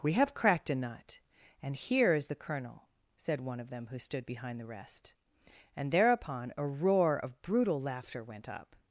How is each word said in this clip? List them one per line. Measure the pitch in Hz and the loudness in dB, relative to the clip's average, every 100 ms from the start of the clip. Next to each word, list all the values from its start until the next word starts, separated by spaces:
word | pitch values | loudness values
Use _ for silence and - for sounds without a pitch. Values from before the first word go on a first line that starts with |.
"We | 147 | 2
have | 185 269 | 4 2
cracked | - 226 170 - | 4 2 2 0
a | |
nut | 131 123 110 - - _ _ - _ | -2 -2 -8 -14 -16 _ _ -20 _
and | 139 | -8
here | 139 - 262 220 | -6 0 4 6
is | 156 143 | 4 2
the | |
kernel," | 143 - 143 123 113 _ _ _ _ | -8 -4 -6 -6 -14 _ _ _ _
said | - 143 | -2 -2
one | 131 123 | -2 -6
of | 120 | -8
them | 123 117 | -10 -8
who | 127 | -8
stood | - 135 | -6 -6
behind | 123 120 123 120 | -6 -8 -8 -8
the | |
rest, | 113 107 - - - _ _ _ - - _ | -10 -12 -8 -8 -10 _ _ _ -20 -20 _
and | - 139 | -6 0
thereupon | 165 226 240 - 127 123 - | 4 6 4 0 -8 -6 -4
a | |
roar | 143 139 180 196 170 147 | -4 0 4 6 4 2
of | 131 - | -2 -10
brutal | - 226 220 147 | 0 2 2 0
laughter | 135 127 - 123 | -2 -6 -8 -10
went | 113 107 117 | -10 -12 -10
up. | 95 76 - _ | -10 -12 -20 _